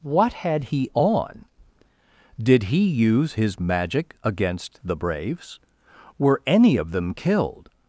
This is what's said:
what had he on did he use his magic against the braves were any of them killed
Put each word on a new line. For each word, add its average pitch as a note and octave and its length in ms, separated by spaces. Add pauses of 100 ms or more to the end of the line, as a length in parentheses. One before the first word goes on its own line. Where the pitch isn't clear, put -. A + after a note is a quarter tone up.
what E3+ 300
had D3+ 320
he C3 300
on - 520 (960)
did A#2+ 220
he E3 240
use A#2+ 460
his G#2+ 260
magic F2+ 640
against F#2 600
the F2 120
braves E2+ 640 (580)
were C#3 280
any F#3+ 320
of E2 140
them F2+ 220
killed F3 560 (180)